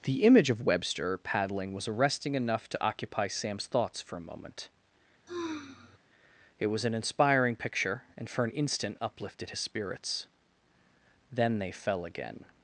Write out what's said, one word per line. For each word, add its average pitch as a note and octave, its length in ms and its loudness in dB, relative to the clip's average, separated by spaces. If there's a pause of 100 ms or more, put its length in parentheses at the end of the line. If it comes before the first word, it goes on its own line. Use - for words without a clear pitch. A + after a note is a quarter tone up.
The C3+ 200 2
image A3 260 10
of A#2 160 0
Webster F2+ 580 0
paddling G2 500 -2
was G2 140 -6
arresting C3+ 460 0
enough A#2 360 -2
to - 140 -4
occupy G#2+ 440 -2
Sam's G2+ 400 -6
thoughts A2+ 340 -2
for - 140 -12
a E2 180 -12
moment. - 360 -14 (1900)
It G#2+ 80 -2
was G#2+ 200 -2
an A2+ 80 0
inspiring B2+ 600 4
picture, - 500 -4 (120)
and A#2 140 -10
for B2 140 0
an A2+ 60 0
instant C#3 480 -2
uplifted - 520 -8
his - 100 -8
spirits. - 680 -6 (1040)
Then A#2 260 2
they F#2 140 -4
fell F#2 320 -4
again. B1+ 400 -12 (180)